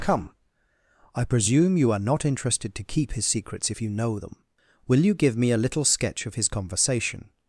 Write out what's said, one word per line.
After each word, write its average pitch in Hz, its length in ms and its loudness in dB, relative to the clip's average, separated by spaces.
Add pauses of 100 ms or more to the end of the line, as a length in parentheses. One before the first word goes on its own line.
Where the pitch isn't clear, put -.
Come, 170 320 0 (800)
I 123 120 0
presume 127 540 4
you 131 140 4
are 104 80 0
not 127 260 -2
interested 123 480 -2
to 104 120 -10
keep - 260 -2
his 110 140 -4
secrets - 460 -4
if 107 120 -6
you 113 80 -4
know 107 300 -2
them; - 260 -14 (440)
will 135 160 6
you 208 100 4
give 135 220 2
me 120 160 2
a 113 40 4
little 131 280 0
sketch - 420 0
of 101 80 -10
his 113 140 -2
conversation?" 104 800 -2 (180)